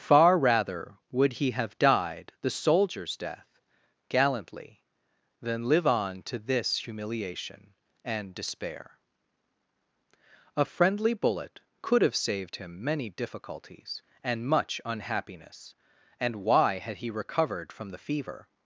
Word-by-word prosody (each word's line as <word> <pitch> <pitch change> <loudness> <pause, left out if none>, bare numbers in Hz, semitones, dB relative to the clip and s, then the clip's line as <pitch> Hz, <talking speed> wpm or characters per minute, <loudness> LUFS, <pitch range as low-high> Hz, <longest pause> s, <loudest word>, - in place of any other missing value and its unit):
Far 165 +5 +9
rather 110 - +2 0.2
would 135 +1 +3
he 130 +1 0
have 115 -3 -4
died - - +3
the - - 0
soldier's 165 - +2
death, - - -10 0.5
gallantly, 130 -3 0 0.6
than 115 0 -3
live 160 +3 +5
on 95 -8 +1
to 120 - -6
this 120 +2 +1
humiliation 105 -3 -7 0.3
and 105 -5 -5
despair. - - -7 1.6
A 145 - +4
friendly 205 +8 +3
bullet 220 - -2 0.2
could 240 - +4
have - - +4
saved 95 -3 -1
him 90 +1 -12
many 140 -6 -2
difficulties - - -9 0.2
and 120 0 -2
much 155 +1 +1
unhappiness. 115 -4 -7 0.4
And 120 -3 -1
why 95 -1 +4
had 110 -1 -8
he 120 -1 -6
recovered 110 +9 -2
from 105 -3 -11
the 90 - -11
fever? 145 -2 -6
115 Hz, 120 wpm, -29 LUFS, 105-145 Hz, 1.6 s, Far